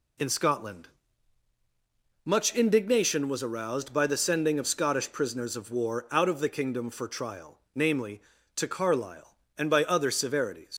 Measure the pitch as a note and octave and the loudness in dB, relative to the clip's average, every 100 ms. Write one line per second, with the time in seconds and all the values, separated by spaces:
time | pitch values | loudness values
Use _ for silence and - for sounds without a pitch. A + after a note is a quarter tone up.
0 | _ - C#3 - D#3+ C3+ A2 F2+ - _ | _ -6 -4 2 2 2 -4 -14 -20 _
1 | _ _ _ _ _ _ _ _ _ _ | _ _ _ _ _ _ _ _ _ _
2 | _ _ - G#3 - B3 A#3 G#3+ G3 A#3+ | _ _ 0 2 2 2 6 4 6 2
3 | F#3 D#3 C#3 C3 B2 A2+ A2+ C3 C#3 C3+ | 4 0 0 -2 -4 -4 -4 -4 -2 2
4 | D3 C#3 - E3 D#3 D3+ C3 - D3+ C3+ | 2 2 2 2 2 0 -2 0 0 0
5 | - - C3+ B2 A#2+ A#2+ G#2 A#2+ A#2 A#2 | -2 -2 -2 -2 -6 -8 -6 -2 -2 -2
6 | - D3+ F3+ D3+ D3 D3+ C3 B2 A#2+ - | -2 0 2 0 -2 -2 -2 -2 -6 -8
7 | A#2 - A#2+ F#2+ E2+ - _ C3 D#3 C#3+ | -10 -6 -8 -8 -16 -20 _ 0 2 2
8 | A2 G#2 _ _ _ - D3+ - F#3 C#3+ | -4 -10 _ _ _ -6 -6 0 2 2
9 | G2+ D#2+ - _ _ - D3+ D3+ D3+ F3 | -2 -14 -20 _ _ -4 2 2 4 2
10 | C#3 - C3+ C#3+ A#2 E2+ - | 2 0 -2 0 -2 -6 -16